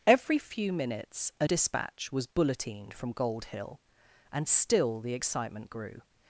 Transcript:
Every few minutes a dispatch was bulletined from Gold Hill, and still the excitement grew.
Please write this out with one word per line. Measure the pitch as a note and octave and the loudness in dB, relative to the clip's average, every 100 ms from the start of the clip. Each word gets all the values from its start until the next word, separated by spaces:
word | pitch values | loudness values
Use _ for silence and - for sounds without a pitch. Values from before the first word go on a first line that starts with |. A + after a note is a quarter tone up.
| - | 8
Every | B3+ - D4+ | 6 6 -2
few | - - G3+ | -2 -4 -2
minutes | F3 B2+ G#2+ - - - _ | 0 -2 -4 -8 -10 -10 _
a | |
dispatch | D3+ E3+ - A#2+ B2 - - | 2 2 2 -2 -4 -8 -4
was | C3+ B2 | -2 0
bulletined | - D3+ B2+ - G#2 G#2 | 2 2 2 -6 -10 -14
from | - B2 | -8 -6
Gold | A2+ B2 A2+ - | -2 -2 -2 -8
Hill, | G2+ G2+ - _ _ _ _ _ | -8 -8 -12 _ _ _ _ _
and | C#3+ D3+ | -4 0
still | - - A3+ B2+ A2+ | 0 4 4 4 0
the | A#2+ | -4
excitement | B2 - B2 A2+ G#2+ G#2+ | -4 -4 -4 -6 -8 -12
grew. | A2+ G#2 - _ _ | -10 -10 -12 _ _